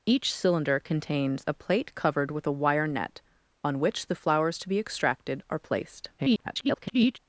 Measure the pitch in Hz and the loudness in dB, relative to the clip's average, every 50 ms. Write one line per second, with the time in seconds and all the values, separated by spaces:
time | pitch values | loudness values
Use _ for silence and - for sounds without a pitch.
0 | _ 214 240 269 - - - - - 185 175 165 147 143 139 143 - - 165 156 | _ 2 2 2 2 -4 -4 2 2 2 4 4 2 2 0 0 0 -2 -2 -2
1 | - - 151 143 139 135 135 135 - - 151 _ - - 180 233 - - _ - | -2 -2 -2 0 0 0 -2 -2 -2 -4 -6 _ -2 0 0 0 0 -4 _ 0
2 | - 156 147 147 139 139 151 151 - 151 143 139 143 147 147 151 156 156 143 117 | 0 0 2 2 -2 -2 -4 -4 -2 -2 -2 2 2 2 2 2 2 0 -2 -2
3 | 87 - _ - _ _ _ _ _ _ _ _ - 147 139 135 147 185 - - | -4 -6 _ -16 _ _ _ _ _ _ _ _ -4 -2 0 2 0 0 0 -2
4 | - _ 175 - - 170 151 156 156 165 170 - - 185 196 202 220 - - - | -6 _ -8 -2 0 2 2 2 2 0 -2 -4 -4 -2 -2 -2 -2 -4 -6 0
5 | - 131 127 _ _ - 135 139 - - 156 151 - - - 95 - - - - | 0 0 0 _ _ -8 -8 -8 -6 -6 -6 -6 -2 -2 -2 -2 -2 -8 -14 -20
6 | - - _ _ 139 269 226 - _ - - - - 277 - - - - - 262 | -20 -20 _ _ 2 2 2 2 _ -8 -10 -4 -2 -2 -2 -2 -6 -2 2 2
7 | 226 262 - - _ | 2 2 2 -2 _